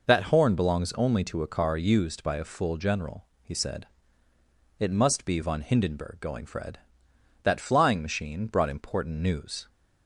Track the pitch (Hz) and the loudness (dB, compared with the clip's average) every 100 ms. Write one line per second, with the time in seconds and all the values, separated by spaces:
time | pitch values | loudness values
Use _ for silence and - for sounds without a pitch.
0 | - 117 - 156 143 92 90 87 87 - | 4 2 4 4 4 4 2 2 -2 0
1 | 127 110 87 85 76 - 80 80 92 113 | 2 2 0 -4 -4 0 0 0 2 2
2 | 80 - 80 73 78 - 87 80 98 101 | 2 -4 -4 -4 -6 -4 -4 0 0 -2
3 | 80 - _ _ - 85 - - - _ | -4 -10 _ _ -10 -6 -6 -6 -12 _
4 | _ _ _ _ _ _ _ _ 101 98 | _ _ _ _ _ _ _ _ 0 2
5 | 135 - - 85 80 78 73 123 92 73 | 2 2 -2 -2 -2 -4 0 2 2 -4
6 | - - 80 65 - - - - _ _ | -12 -10 -8 -8 -8 -10 -10 -14 _ _
7 | _ _ _ _ 101 90 - 135 160 95 | _ _ _ _ -2 0 2 4 4 2
8 | 78 - 76 78 110 95 76 71 - 98 | -2 -6 -6 -6 -2 0 0 -2 -4 -4
9 | 82 78 90 80 - - - _ _ _ | -2 -2 0 -2 -6 -14 -14 _ _ _